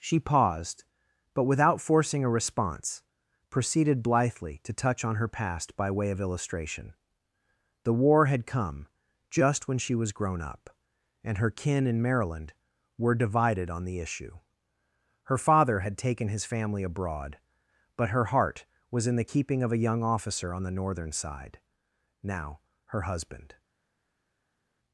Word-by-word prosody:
She 165 Hz, -, +2 dB
paused, 105 Hz, -, +2 dB, 0.5 s
but 135 Hz, -, +3 dB
without 140 Hz, +6 st, +5 dB
forcing 155 Hz, -3 st, +3 dB
a 125 Hz, -, +2 dB
response, 115 Hz, -, -1 dB, 0.5 s
proceeded 145 Hz, +1 st, +3 dB
blithely 120 Hz, -11 st, +1 dB
to 115 Hz, -, -7 dB
touch 125 Hz, +2 st, -1 dB
on 110 Hz, -1 st, -1 dB
her 115 Hz, +2 st, 0 dB
past 95 Hz, -6 st, -6 dB
by 100 Hz, -1 st, -1 dB
way 100 Hz, +1 st, 0 dB
of 100 Hz, -1 st, -3 dB
illustration. 90 Hz, -4 st, -6 dB, 0.9 s
The 115 Hz, -, +2 dB
war 150 Hz, +6 st, +7 dB
had 135 Hz, -5 st, 0 dB
come 80 Hz, -, -4 dB, 0.4 s
just 140 Hz, +1 st, +3 dB
when 135 Hz, -1 st, 0 dB
she 125 Hz, +1 st, -1 dB
was 115 Hz, -3 st, 0 dB
grown 95 Hz, -4 st, -4 dB
up, 75 Hz, -5 st, -12 dB, 0.5 s
and 110 Hz, -3 st, -4 dB
her 115 Hz, +1 st, +1 dB
kin 140 Hz, +2 st, +1 dB
in 115 Hz, -2 st, +1 dB
Maryland 100 Hz, -11 st, -1 dB, 0.4 s
were 120 Hz, +1 st, +3 dB
divided 115 Hz, -5 st, +2 dB
on 85 Hz, +1 st, -6 dB
the 90 Hz, 0 st, -6 dB
issue. 85 Hz, 0 st, -9 dB, 0.9 s
Her 130 Hz, -, +1 dB
father 155 Hz, -9 st, +5 dB
had 100 Hz, +1 st, -5 dB
taken 120 Hz, -3 st, -1 dB
his 105 Hz, -2 st, -3 dB
family 105 Hz, -4 st, -3 dB
abroad, 80 Hz, -6 st, -6 dB, 0.6 s
but -, -, 0 dB
her -, -, +2 dB
heart -, -, +1 dB, 0.2 s
was 120 Hz, -1 st, -1 dB
in 125 Hz, -1 st, +2 dB
the 115 Hz, -, -2 dB
keeping 140 Hz, -3 st, 0 dB
of 120 Hz, -, -1 dB
a 115 Hz, 0 st, +1 dB
young 115 Hz, 0 st, +1 dB
officer 105 Hz, -5 st, -1 dB
on 90 Hz, -, -6 dB
the 90 Hz, -, -5 dB
Northern 95 Hz, -4 st, -5 dB
side -, -, -7 dB, 0.6 s
now 80 Hz, -7 st, -7 dB, 0.3 s
her -, -, -4 dB
husband. -, -, -8 dB
115 Hz, 150 wpm, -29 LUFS, 95-125 Hz, 0.9 s, war